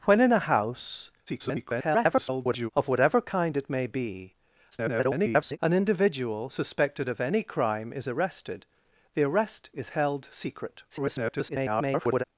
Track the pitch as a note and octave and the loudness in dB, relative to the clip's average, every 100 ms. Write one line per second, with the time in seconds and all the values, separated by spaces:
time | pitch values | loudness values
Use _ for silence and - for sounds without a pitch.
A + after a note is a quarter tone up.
0 | - G#3 B3+ A3 D#3 B2 G#2+ B2 - - | 6 6 6 4 4 2 2 -6 -12 -14
1 | - _ - B2+ - C3+ - A#2+ E3 D#3 | -16 _ -10 -6 -4 -6 -4 -2 2 2
2 | G#3+ - - C3 B2+ B2 A2+ - C#3 B2 | 2 0 0 -2 0 0 0 0 2 4
3 | C3+ B3 - F#3+ E3+ C#3 - C3 B2 C3 | 6 4 0 0 0 0 -2 -2 -2 -2
4 | A#2 F#2+ F#2 _ _ _ _ - A2+ A2+ | -4 -6 -14 _ _ _ _ -6 -2 0
5 | C3 C3+ G#3 D3+ - D3+ D#3+ F#3 G3+ F3+ | 0 2 2 2 0 -4 2 2 2 2
6 | G3+ C3+ A#2+ G#2+ B2+ - C#3+ - C#3+ - | 2 2 -4 -4 -4 -4 -4 0 0 0
7 | B2+ A#2 B2+ G#3+ - - A#2 G#2+ A2+ C#3 | -4 -2 0 0 -2 0 0 0 -4 -8
8 | B2+ B2 F3+ - - G2+ - _ _ _ | -6 -2 -2 -4 -10 -12 -12 _ _ _
9 | _ - C#3+ F#3 A3 - - C#3+ - D#3+ | _ 0 2 2 0 -6 -12 -12 -6 -2
10 | D3 C#3+ - - C3+ - - - - - | -2 -2 -8 -10 -10 -8 -12 -12 -12 -4
11 | C#3 - A2+ - - C#3 C3 G#2+ C#3 C#3 | -4 -2 -4 -4 -6 -4 -2 0 0 2
12 | B2 B2 B2+ | 2 0 0